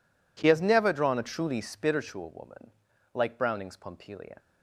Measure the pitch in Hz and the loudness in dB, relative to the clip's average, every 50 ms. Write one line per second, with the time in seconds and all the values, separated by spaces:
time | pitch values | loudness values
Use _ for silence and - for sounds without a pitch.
0 | _ _ _ _ _ _ _ - 156 156 160 156 180 196 226 226 208 202 165 139 | _ _ _ _ _ _ _ 2 4 4 6 6 4 4 4 4 4 2 2 2
1 | 151 139 127 120 117 - - - 165 160 131 113 104 - - _ - 156 151 147 | 0 2 2 0 -2 -4 -6 -4 -4 -2 -2 -4 -4 -8 -12 _ 0 0 0 0
2 | - - - 98 85 80 - 50 - - - - - - _ _ _ _ _ _ | -4 -6 -12 -12 -12 -12 -14 -16 -18 -18 -20 -20 -20 -20 _ _ _ _ _ _
3 | _ _ _ 127 120 117 117 _ 127 120 113 104 95 92 - _ - 95 90 - | _ _ _ 0 0 0 0 _ 0 0 0 -2 -6 -10 -12 _ -14 -14 -14 -14
4 | - - 104 - 50 50 - - _ _ _ _ | -14 -14 -14 -14 -14 -16 -18 -20 _ _ _ _